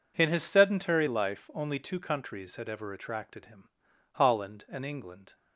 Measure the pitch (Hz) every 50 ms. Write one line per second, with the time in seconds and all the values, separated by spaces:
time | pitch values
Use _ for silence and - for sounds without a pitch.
0 | _ _ _ - 165 151 170 165 - - - 196 202 190 202 185 - - 170 160
1 | 156 143 117 110 101 98 101 - - - - 180 151 151 143 139 - - 185 180
2 | - - 156 139 131 - 110 101 95 90 - - 117 110 107 101 107 101 98 95
3 | - - 117 110 104 _ - 107 - - 107 98 - _ _ _ _ _ _ _
4 | _ _ _ - 147 127 120 104 101 98 107 104 - - 202 131 131 143 147 139
5 | 117 90 90 98 98 - - _ _ _ _